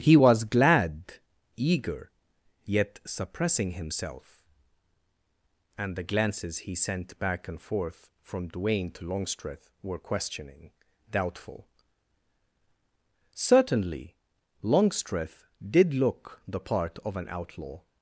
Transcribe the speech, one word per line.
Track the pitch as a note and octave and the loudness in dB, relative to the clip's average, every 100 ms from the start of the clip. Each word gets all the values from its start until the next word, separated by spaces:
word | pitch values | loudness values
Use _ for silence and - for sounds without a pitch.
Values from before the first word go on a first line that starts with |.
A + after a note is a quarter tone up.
He | D3+ D#3 | 10 10
was | B2+ A#2 A2 | 10 6 4
glad, | A#2+ C#3 D#3+ E2+ D#2 - - _ _ _ - | 4 6 6 2 -6 -14 -20 _ _ _ -4
eager, | C#3 E3+ G2 C#2 - _ _ _ _ _ | 0 0 -2 -8 -12 _ _ _ _ _
yet | - G2+ G2+ - - | -2 0 0 -6 -14
suppressing | - F#2+ - E3+ - F#2+ | -10 -10 -4 -2 0 -4
himself, | E2+ D#2+ - D#2+ C2 _ _ _ _ _ _ _ _ _ _ _ _ _ _ _ - | -4 -8 -6 -8 -10 _ _ _ _ _ _ _ _ _ _ _ _ _ _ _ -10
and | G2 | -8
the | F2+ | -8
glances | F2 G2+ G#2+ - F2 D#2+ | -2 0 0 -2 -10 -10
he | - | -10
sent | F2 - F#2 F2+ - | -6 -4 -4 -8 -6
back | G2 F2 - | -4 -4 -8
and | E2 | -14
forth | - G#2+ E2+ - _ _ | -6 -4 -4 -10 _ _
from | - G2 F2 | -10 -8 -8
Duane | F2+ G2+ G#2 F2 | -4 -2 -2 -2
to | - E2 | -8 -6
Longstreth | F#2+ F#2 - D#2 C#2 _ _ | -6 -6 -8 -10 -12 _ _
were | G2 F2 | -10 -10
questioning, | - G2+ - - C#2 C#2 D#2 _ _ _ _ | -6 -6 -4 -10 -14 -18 -20 _ _ _ _
doubtful. | G2+ F2+ - - - - _ _ _ _ _ _ _ _ _ _ _ _ _ _ _ _ | -4 -4 -6 -16 -18 -20 _ _ _ _ _ _ _ _ _ _ _ _ _ _ _ _
Certainly | - - C4 B3+ A#2+ F2+ C#2+ E2+ _ _ _ _ _ | -10 6 6 6 0 -2 -6 -12 _ _ _ _ _
Longstreth | G#2 D3+ G#3 - - F2+ D#2+ - _ _ G2 | 2 4 4 0 -4 -4 -4 -10 _ _ 0
did | D3+ F#3 | 2 4
look | C3 B2+ - - - - | 2 0 -2 -18 -18 -8
the | F#2+ | -8
part | - G#2 E2+ - | -2 -2 -2 -6
of | A2 F#2+ | -8 -8
an | F2+ | -8
outlaw. | F2+ E2+ - C#2+ C2+ _ _ | -8 -10 -12 -12 -14 _ _